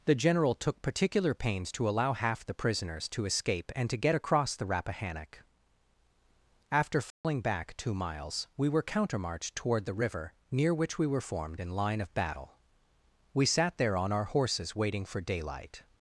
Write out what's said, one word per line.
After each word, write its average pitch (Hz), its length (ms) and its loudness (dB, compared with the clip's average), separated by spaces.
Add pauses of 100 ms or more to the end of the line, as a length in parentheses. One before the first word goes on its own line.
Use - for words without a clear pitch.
The 151 100 8
general 147 400 4
took - 260 -2
particular 180 540 2
pains 95 380 -2
to 117 140 2
allow 117 260 2
half 113 320 -2
the 127 100 -6
prisoners 90 540 -2
to 110 160 -2
escape 92 500 -2
and 123 160 0
to 123 60 -2
get 147 180 2
across 147 420 2
the - 100 -4
Rappahannock. 90 800 -4 (1300)
After 147 300 4
falling 147 400 -2
back 95 340 -2
two 110 180 -2
miles, 78 600 -4
we 143 140 2
were 151 140 2
countermarched 98 720 -2
toward 113 280 0
the 98 160 -4
river, 87 340 -2 (160)
near 151 240 2
which 160 240 -2
we 156 100 2
were 139 140 0
formed 80 400 -4
in 90 120 -4
line 104 300 0
of - 120 -6
battle. 73 420 -4 (760)
We 135 120 4
sat 165 320 2
there 104 200 2
on 95 140 2
our 104 140 0
horses 117 500 -2
waiting 101 300 0
for - 160 -6
daylight. 78 600 -6 (200)